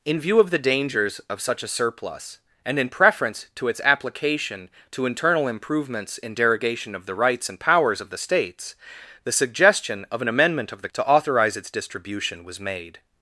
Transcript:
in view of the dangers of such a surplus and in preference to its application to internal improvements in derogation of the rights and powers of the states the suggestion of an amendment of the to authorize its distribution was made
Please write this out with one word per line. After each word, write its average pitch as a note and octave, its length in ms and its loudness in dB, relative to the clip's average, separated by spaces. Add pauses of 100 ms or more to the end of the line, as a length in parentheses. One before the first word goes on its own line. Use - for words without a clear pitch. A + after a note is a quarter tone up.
in D#3 160 0
view F#3 200 4
of G3 100 6
the D#3+ 160 -2
dangers C3 540 2 (100)
of G2+ 120 -6
such - 200 -2
a A#2 60 -8
surplus G#2+ 720 -6 (260)
and C3+ 140 -2
in B2+ 100 -2
preference C#3+ 640 2
to - 140 -4
its A2+ 160 -2
application C#3 880 -2 (180)
to C3 160 -2
internal D3 420 2
improvements B2 720 -4
in A2 160 -10
derogation A#2 640 2
of F#2 100 -10
the G2 80 -8
rights A#2+ 360 0
and F#2+ 100 -12
powers C#3+ 420 4
of G2 80 -12
the F#2 80 -10
states - 560 -2 (520)
the B2 60 -2
suggestion A#2+ 760 2
of A#2+ 140 -6
an A#2+ 40 0
amendment C#3 440 0
of G2+ 100 -14
the G2 120 -8
to - 120 -2
authorize C3 520 4
its G2 120 -10
distribution G2 760 -8
was F2+ 160 -14
made F#2 400 -8 (220)